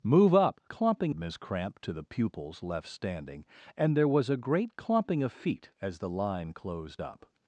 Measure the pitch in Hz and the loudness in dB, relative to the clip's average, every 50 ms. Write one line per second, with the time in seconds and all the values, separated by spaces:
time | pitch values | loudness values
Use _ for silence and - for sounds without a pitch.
0 | - 107 143 180 208 190 165 196 190 139 - _ _ _ - - 226 226 220 - | 4 6 8 8 8 8 8 6 6 4 0 _ _ _ -6 0 0 0 2 2
1 | 190 156 143 78 85 - 160 - - - 98 90 90 101 - _ - - 85 80 | -2 -2 -2 -2 -6 -8 -8 -10 -8 -6 -4 -4 -4 -6 -8 _ -10 -8 -8 -8
2 | 76 _ - - 113 101 - - 73 73 80 - 90 87 85 80 - - - - | -10 _ -2 -2 -2 -2 -2 -6 -12 -12 -12 -10 -6 -6 -6 -6 -6 -10 -12 -8
3 | - 98 90 82 73 69 69 73 78 _ - - - - - - 151 156 151 147 | -6 -6 -6 -6 -10 -12 -14 -14 -16 _ -20 -20 -20 -18 -4 0 0 2 4 4
4 | 151 143 139 147 127 120 139 127 117 131 151 180 233 233 _ - - - 226 226 | 4 4 4 2 2 2 -2 -2 0 0 0 0 0 -4 _ -10 -4 0 0 0
5 | 220 - 180 151 135 127 - - - - 104 - - - _ _ - 98 87 82 | 2 0 -2 -2 -2 -2 -4 -4 -4 -4 -4 -4 -8 -20 _ _ -8 -8 -6 -6
6 | 104 92 87 95 101 101 95 90 82 82 80 - - 95 85 82 80 78 - - | -6 -6 -4 -2 -2 -2 -2 -4 -6 -8 -10 -10 -8 -8 -8 -8 -10 -12 -10 -10
7 | 80 131 - - - _ _ _ _ | -10 -10 -12 -16 -20 _ _ _ _